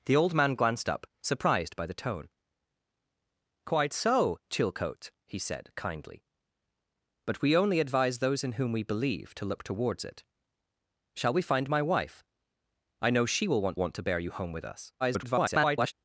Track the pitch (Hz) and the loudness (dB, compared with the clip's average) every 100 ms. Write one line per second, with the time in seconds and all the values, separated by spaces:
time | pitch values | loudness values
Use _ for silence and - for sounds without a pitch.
0 | - 139 175 160 143 127 117 117 - 73 | 4 4 4 4 2 4 2 2 -2 -4
1 | - _ - - 175 110 82 - 85 90 | -8 _ -4 0 2 2 0 -6 -8 -6
2 | 131 90 69 _ _ _ _ _ _ _ | -6 -6 -10 _ _ _ _ _ _ _
3 | _ _ _ _ _ _ - 160 147 - | _ _ _ _ _ _ -2 0 0 0
4 | 220 254 131 82 _ - 107 - 85 - | 2 4 2 -2 _ 0 0 0 -6 -6
5 | - _ _ 101 - 69 - - 98 80 | -18 _ _ -10 -6 -8 -8 -8 -6 -6
6 | - - _ _ _ _ _ _ _ _ | -12 -20 _ _ _ _ _ _ _ _
7 | _ _ - 110 143 160 202 170 139 131 | _ _ -6 0 4 4 4 2 2 2
8 | 127 123 131 139 131 120 127 113 104 107 | 2 2 0 0 -2 -2 0 0 0 -2
9 | 139 92 - - 101 98 - 98 123 - | 0 -2 -8 -8 -6 -6 -4 -2 -2 -2
10 | - - _ _ _ _ _ _ _ _ | -8 -14 _ _ _ _ _ _ _ _
11 | _ - 123 156 175 131 139 147 147 165 | _ -2 0 0 2 0 2 0 2 0
12 | 82 - _ _ _ _ _ _ _ _ | -2 -12 _ _ _ _ _ _ _ _
13 | 117 120 120 - 208 120 95 87 90 - | 2 2 2 0 0 2 0 0 -2 -2
14 | 92 87 87 - 90 82 - - - _ | -2 -2 -4 -6 -6 -6 -10 -14 -20 _
15 | 127 123 120 123 113 151 147 147 135 - | -2 -2 -2 0 2 2 2 2 -2 -2